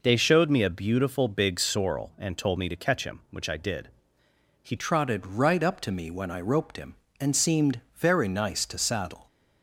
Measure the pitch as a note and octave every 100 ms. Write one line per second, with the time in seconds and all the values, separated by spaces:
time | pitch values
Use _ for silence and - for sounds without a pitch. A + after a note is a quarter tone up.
0 | B2+ A#2+ - D#3+ E3 C#3 F#2+ E2+ G2+ A#2+
1 | C3+ - B2 G2 G2 F2+ - G#2+ F#2+ C2
2 | G#1+ - G2 F2 G#2 F2+ F2+ E2+ - -
3 | - - _ F#2+ - D#2 G2+ D#2+ - _
4 | _ _ _ _ _ _ - A#2 - D#3+
5 | C#3 G#2 G2 G2+ C#3+ F3+ E3 F#3+ - F#2
6 | D#2+ F2 F#2+ F2+ F2+ D3+ - - C#2 -
7 | _ _ C#3 C#3 - D#3+ D3 A#2+ _ -
8 | D#3+ F3+ G#2 F#2+ G#2 - - - - A2+
9 | F2+ - - _ _ _